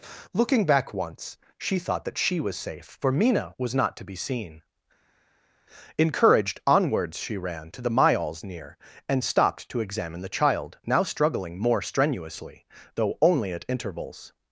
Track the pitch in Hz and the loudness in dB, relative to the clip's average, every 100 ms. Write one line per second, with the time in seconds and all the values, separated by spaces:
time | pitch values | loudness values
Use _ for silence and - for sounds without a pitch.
0 | - - - 180 240 240 160 139 - 98 | -18 -18 -4 0 2 4 4 4 2 -6
1 | 85 78 - - _ _ - 185 - 85 | -6 -8 -16 -16 _ _ -2 -2 0 -2
2 | - - - 180 107 92 - 80 - - | -2 -2 -2 0 -2 -4 -8 -10 -14 -2
3 | 135 135 233 180 87 - 123 131 110 - | 0 4 4 2 -2 -6 -2 2 0 -2
4 | 92 90 - 127 87 80 _ _ _ _ | -12 -10 -6 -6 -6 -12 _ _ _ _
5 | _ _ _ _ _ _ _ - - - | _ _ _ _ _ _ _ -20 -10 0
6 | 160 - 226 123 98 - - 165 170 107 | 0 6 6 6 2 -4 2 2 4 0
7 | 85 87 - 101 90 82 80 - - 117 | -2 -6 -6 -4 -4 -6 -10 -6 -2 4
8 | 156 113 80 85 101 85 73 - - - | 4 2 -2 -6 -10 -10 -12 -18 -20 -16
9 | - 131 - - 113 - - 120 104 101 | -2 -2 2 4 4 2 -6 -4 -4 -4
10 | 82 85 95 - 147 98 76 - - 135 | -6 -6 -8 2 2 2 -4 -10 0 0
11 | 185 - 151 123 87 87 120 113 - - | 0 0 0 0 -4 -2 2 2 0 0
12 | 151 107 80 - 78 - _ - - - | 2 0 -6 -10 -14 -14 _ -20 -10 -2
13 | 104 - 165 165 98 85 - 127 107 85 | -2 4 4 4 0 -4 -4 -4 -4 -6
14 | 69 - - _ _ | -8 -12 -20 _ _